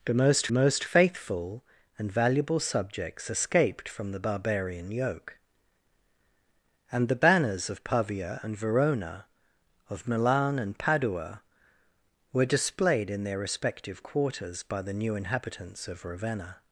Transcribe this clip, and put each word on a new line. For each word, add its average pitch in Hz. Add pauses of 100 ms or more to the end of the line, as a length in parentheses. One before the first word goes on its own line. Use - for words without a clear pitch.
The -
most 135
most 131
faithful 113 (340)
and 104
valuable 135
subjects -
escaped -
from 101
the 95
Barbarian 95
yoke; 117 (1500)
and 123
the 123
banners 135
of 95
Pavia 104
and 110
Verona, 110 (640)
of 95
Milan 131
and 101
Padua, 104 (920)
were 127
displayed 135
in 101
their 98
respective -
quarters 113
by 101
the 98
new 107
inhabitants 98
of 87
Ravenna. 92 (140)